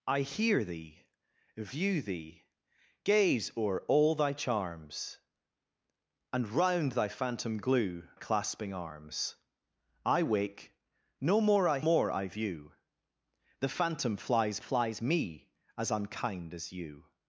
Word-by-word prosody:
I 140 - +3
hear 205 - +2
thee, 80 -4 -10 0.5
view 150 - -1
thee, 85 -6 -8 0.6
gaze 195 - +4
o'er 105 -5 0
all 150 +2 +6
thy 145 -2 +2
charms, 90 - -4 1.1
And 125 -3 0
round 170 - +2
thy 115 -3 +2
phantom 120 0 -3
glue 100 -7 0
clasping 105 -3 -2
arms. 75 -4 -5 0.7
I - - +4
wake: 100 -2 -1 0.4
no 185 +10 +4
more 205 -4 +5
I 140 -3 +2
more 165 +1 +4
I 95 0 -1
view, 90 -8 -5 0.9
The 135 - +1
phantom 135 -7 0
flies 110 -3 +1
flies 115 -4 -1
me, 120 - -1 0.2
as - - -1
unkind 100 -4 -3
as 85 +1 -7
you. 80 -4 -10
110 Hz, 120 wpm, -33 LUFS, 90-140 Hz, 1.1 s, all